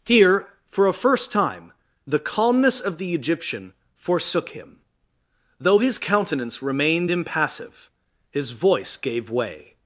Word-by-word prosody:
Here, 200 -5 +5 0.2
for 195 0 +1
a 190 - +2
first 255 +4 +1
time, 90 - -2 0.3
the 150 +2 0
calmness 250 +3 +2
of 195 -5 -5
the 185 -2 -6
Egyptian 155 - -3 0.2
forsook - - 0
him: - - -18 0.8
though 195 +3 +4
his 250 0 +3
countenance 150 - -1
remained 155 +6 0
impassive, 175 -1 -2 0.4
his 140 -3 -3
voice 180 +10 +1
gave 115 -1 -6
way. 120 +2 -6
175 Hz, 130 wpm, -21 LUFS, 135-205 Hz, 0.8 s, Here